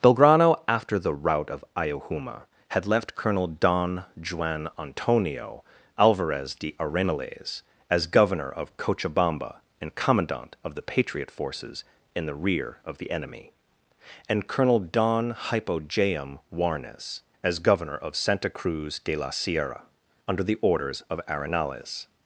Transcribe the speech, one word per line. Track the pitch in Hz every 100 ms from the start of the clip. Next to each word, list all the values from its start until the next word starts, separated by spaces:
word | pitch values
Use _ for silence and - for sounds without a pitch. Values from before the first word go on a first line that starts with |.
Belgrano | 127 123 147 160 170 156 -
after | 113 - 101
the | 87
rout | 73 80 76 76
of | - - -
Ayohuma | 80 73 - 156 127 110 - _ _
had | 101 95
left | 110 -
Colonel | - 110 101
Don | 87 80 92 90 87 90 - -
JUAN | 82 85 80 78 78 -
ANTONIO | 76 - - 120 87 65 107 - _ - _ -
ALVAREZ | - 95 82 71 67
DE | - 80 -
ARENALES | 76 82 95 76 64 - - - _ _ _
as | 90 82
governor | 117 101 90 69
of | 76 73 -
Cochabamba | - 95 87 78 87 76 62 - _ _
and | 78
commandant | - - 117 80 67 57 -
of | 82
the | 73
Patriot | - - 123 73 67
forces | - 69 - 58 57 - _ _
in | 87
the | 78
rear | 71 95 82 60 -
of | - 73
the | -
enemy, | 85 65 - - _ _ _ _ _ - - -
and | 107 -
Colonel | - 131 117
Don | 85 117 113 113 120
Hypogeum | 113 - 113 104 82 76 - 98 80 69 69 _
Warnes | 82 87 76 64 - - - _ _
as | 92 85
governor | 98 95 80 71
of | 80
Santa | - - 101 -
Cruz | - 92 80 76 -
de | -
la | 78 67
Sierra, | - - 80 69 60 - _ _ _ -
under | 92
the | 95 107
orders | 104 82 69 67 -
of | 82 -
Arenales. | 73 73 85 73 62 - - - _